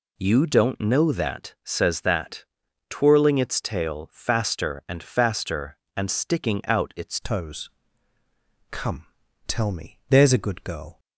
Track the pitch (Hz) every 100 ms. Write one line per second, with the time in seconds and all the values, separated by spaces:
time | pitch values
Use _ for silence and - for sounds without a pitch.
0 | _ _ 98 117 156 123 117 - 107 135
1 | 165 98 73 - - _ - - 92 82
2 | 98 82 - - _ _ _ _ _ -
3 | 147 147 147 139 127 - - 104 80 76
4 | 80 _ - 117 110 - 82 71 - 85
5 | - - 117 104 - 76 71 - _ -
6 | 98 - - 170 120 101 - 110 80 -
7 | 82 - - 107 82 71 - _ _ _
8 | _ _ _ _ _ _ _ - 120 76
9 | - _ _ _ - - 104 87 80 _
10 | _ 131 143 123 104 90 - 78 73 -
11 | _